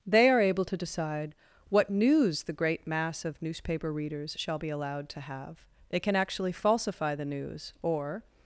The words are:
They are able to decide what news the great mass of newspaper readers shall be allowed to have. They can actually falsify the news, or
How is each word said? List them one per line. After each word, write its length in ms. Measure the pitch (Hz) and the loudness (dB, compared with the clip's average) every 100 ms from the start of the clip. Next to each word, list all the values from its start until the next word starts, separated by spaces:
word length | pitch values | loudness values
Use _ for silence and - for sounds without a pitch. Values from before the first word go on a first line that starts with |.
They 240 | 202 214 254 | 6 6 8
are 120 | 254 | 6
able 240 | 196 190 | 4 2
to 120 | 180 180 | 0 -4
decide 580 | 170 - 156 151 151 - _ _ _ | -4 -4 -4 -4 -6 -12 _ _ _
what 200 | 202 - | 4 4
news 540 | 202 233 311 220 151 | 2 4 6 4 0
the 100 | - | -6
great 340 | 156 160 165 - | -2 0 0 -4
mass 360 | 160 160 160 | -2 -2 -4
of 180 | 165 143 | -8 -6
newspaper 520 | 160 160 - 160 160 | -8 -6 -4 -4 -2
readers 420 | 151 151 147 151 - | -4 -6 -6 -8 -6
shall 200 | - 156 | -6 -4
be 120 | 160 | -4
allowed 400 | 147 143 143 147 | -4 -4 -6 -8
to 120 | 147 | -12
have. 360 | 139 135 139 165 _ _ - | -10 -10 -10 -16 _ _ -6
They 100 | 180 | -2
can 160 | 208 | 0
actually 360 | 196 190 - 185 | 0 0 -2 -4
falsify 640 | 180 208 226 - - 151 | 0 2 2 0 -4 -4
the 100 | 147 | -2
news, 480 | 143 143 139 - - - | -4 -6 -6 -10 -14 -6
or 420 | 170 156 143 190 - _ | -2 -2 -4 -8 -12 _